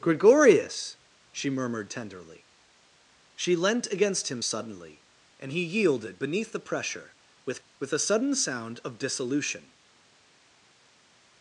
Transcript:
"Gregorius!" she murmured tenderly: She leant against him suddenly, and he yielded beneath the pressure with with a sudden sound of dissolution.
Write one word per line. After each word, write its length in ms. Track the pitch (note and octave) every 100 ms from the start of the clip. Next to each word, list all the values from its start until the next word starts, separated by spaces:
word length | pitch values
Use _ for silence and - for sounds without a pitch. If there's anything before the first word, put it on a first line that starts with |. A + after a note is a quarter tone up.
"Gregorius!" 960 | E3+ D#3 G3+ C#4+ C#4 C#3+ - - - - _ _ _
she 200 | - C#3+
murmured 400 | C3 B2+ A#2 G2+
tenderly: 560 | C3 G#2+ F#2 E2 D#2 _ _ _ _ _ _ _ _ _
She 200 | - -
leant 300 | F3 F#3+ A#3+ -
against 380 | F#3 G3+ F#3 -
him 120 | B2
suddenly, 640 | - A2 A2+ F#2+ E2 D2+ _ _ _ _
and 140 | C3+
he 100 | E3
yielded 600 | E3+ G#3 F#3+ B2+ G#2+ F#2
beneath 340 | C#3 F3+ A3
the 80 | F#3+
pressure 540 | - D3 - - C#2 _ _ _ -
with 160 | B2+ _ _
with 140 | C#3
a 120 | D#3 -
sudden 300 | G#3+ C#4 C#4
sound 460 | - B2 A2+ A#2
of 140 | D3 A2+
dissolution. 720 | C3+ - B2 C#3+ - - - _ _ _ _ _ _ _ _ _ _ _ _ _ _ _ _ _